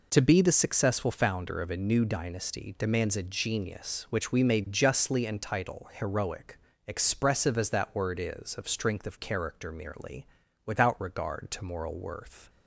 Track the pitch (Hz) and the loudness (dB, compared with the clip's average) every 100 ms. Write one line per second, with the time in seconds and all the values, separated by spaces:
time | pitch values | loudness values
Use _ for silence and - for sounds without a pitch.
0 | _ 143 131 175 180 - - - 135 - | _ 4 8 8 8 6 4 4 2 2
1 | 127 - 107 92 90 85 87 90 101 117 | -2 0 0 0 -6 -6 -4 -2 2 2
2 | 110 92 87 90 - - 101 92 110 113 | 2 -2 -4 -8 -8 -8 -12 -4 0 2
3 | 110 104 92 98 117 110 90 - - - | 2 0 -4 -4 -2 -2 -4 -8 -8 -8
4 | - 110 - 123 127 113 98 101 135 135 | -2 -4 0 2 4 4 0 2 2 4
5 | - 131 110 104 - 104 92 - - - | 2 0 -2 -6 -4 -6 -6 -12 -16 -6
6 | 104 104 98 80 - - _ _ - - | -2 0 -2 -4 -12 -20 _ _ -10 0
7 | - - 135 135 143 113 107 107 - 107 | 2 4 2 4 2 2 0 0 -2 -2
8 | 92 90 87 - - - - - 117 107 | -4 -4 -6 -6 -8 -8 -6 -2 -2 -2
9 | 107 - - 98 82 - 82 80 80 - | -6 -10 -4 -4 -4 -6 -10 -10 -12 -12
10 | - 64 - _ _ _ - 104 123 - | -12 -12 -14 _ _ _ -6 2 2 2
11 | 92 - 82 76 - - 92 85 80 82 | -6 -6 -6 -6 -8 -8 -6 -6 -6 -6
12 | 92 78 - - - _ | -8 -10 -14 -20 -20 _